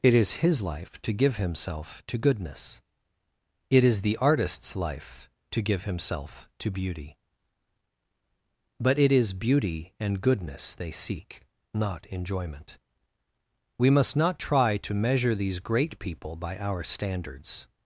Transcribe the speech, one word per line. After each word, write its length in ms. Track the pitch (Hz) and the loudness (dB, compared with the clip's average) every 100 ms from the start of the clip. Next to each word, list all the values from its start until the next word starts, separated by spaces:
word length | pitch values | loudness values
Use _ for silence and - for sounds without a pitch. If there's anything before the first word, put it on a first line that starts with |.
It 120 | 123 | 6
is 220 | 120 104 - | 6 4 2
his 260 | 170 143 | 2 2
life 360 | 92 76 85 - | -2 -6 -10 -8
to 100 | - | -6
give 240 | 104 135 117 | 0 0 2
himself 640 | 90 82 - 78 76 - - | -2 -2 -4 -4 -10 -14 -8
to 100 | 117 | 0
goodness; 640 | 139 113 82 - - - _ _ _ _ _ _ _ _ _ | 2 2 -4 -8 -10 -12 _ _ _ _ _ _ _ _ _
it 140 | 131 | 6
is 180 | 123 107 | 6 4
the 160 | 101 107 | 0 2
artist's 580 | 135 156 92 - - | 2 2 0 -2 -4
life 540 | 95 82 71 - - - _ _ | -4 -4 -6 -12 -20 -20 _ _
to 100 | 117 | -4
give 220 | 104 95 | 0 -2
himself 680 | 101 90 - 82 71 - - _ | -2 -2 -2 -4 -8 -16 -20 _
to 140 | 110 | -4
beauty. 460 | 95 92 80 73 - _ _ _ _ _ _ _ _ _ _ _ _ _ _ _ _ | -2 -4 -6 -12 -18 _ _ _ _ _ _ _ _ _ _ _ _ _ _ _ _
But 180 | 120 139 | 0 4
it 140 | 139 | 4
is 220 | 135 110 | 4 2
beauty 600 | 92 110 139 101 80 82 _ | 0 2 2 2 -4 -8 _
and 200 | 104 98 | -2 2
goodness 540 | 131 120 85 69 - | 2 2 -2 -6 -6
they 160 | - 87 | -6 -6
seek, 560 | - - 90 - - _ _ _ | -4 -2 -4 -8 -20 _ _ _
not 360 | 107 104 85 - | -4 -2 -4 -8
enjoyment; 720 | 92 90 95 85 73 - - _ _ _ _ _ _ _ _ _ - | -8 -4 -4 -4 -8 -16 -20 _ _ _ _ _ _ _ _ _ 2
we 140 | 127 | 4
must 240 | 139 135 | 6 4
not 240 | 143 165 170 | 2 0 -2
try 380 | - 139 120 104 | 0 2 4 0
to 180 | - | -2
measure 400 | 101 113 131 123 | 0 2 2 2
these 240 | 104 98 90 | 0 -2 -4
great 400 | - 113 156 - | -2 0 0 -4
people 360 | - 82 78 | -8 -8 -10
by 220 | 82 85 95 | -8 -8 -6
our 260 | 101 92 | -4 -4
standards." 840 | - - 101 92 78 67 - - - _ | -4 -4 -2 -4 -6 -10 -10 -10 -10 _